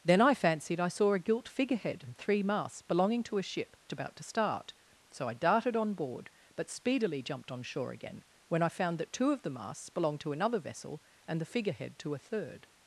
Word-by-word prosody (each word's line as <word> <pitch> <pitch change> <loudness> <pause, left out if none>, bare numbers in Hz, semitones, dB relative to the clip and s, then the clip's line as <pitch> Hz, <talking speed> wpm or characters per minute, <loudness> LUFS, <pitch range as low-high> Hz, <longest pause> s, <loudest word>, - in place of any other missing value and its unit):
Then 175 +4 +8
I 285 +4 +10
fancied 170 - +2
I 175 - +3
saw 205 +3 +4
a 200 - +3
gilt 225 +7 +1
figurehead 260 - -1
and 125 -2 -14
three 205 -1 +2
masts 200 0 -1
belonging 195 +6 +3
to 210 - -3
a 195 - +1
ship 410 - -5
about - - -7
to - - -13
start; - - -1 0.3
so - - -6
I - - -2
darted 230 +2 +4
on 215 -2 +2
board, - - -6 0.3
but - - -5
speedily 220 - +1
jumped 135 0 -7
on 125 -1 -7
shore 60 - -4
again - - -12 0.3
when 170 0 +2
I 170 - +5
found 170 -1 -1
that 165 - -5
two 260 +3 +3
of 280 -3 0
the 165 - -4
masts 125 -6 -9
belonged 155 -5 0
to 150 0 -3
another 220 +9 +2
vessel 150 -3 -10 0.3
and 165 0 -2
the 160 - -6
figurehead 210 -7 -3
to 150 - -5
a 145 - -5
third! 215 - -7
185 Hz, 220 wpm, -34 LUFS, 160-225 Hz, 0.3 s, I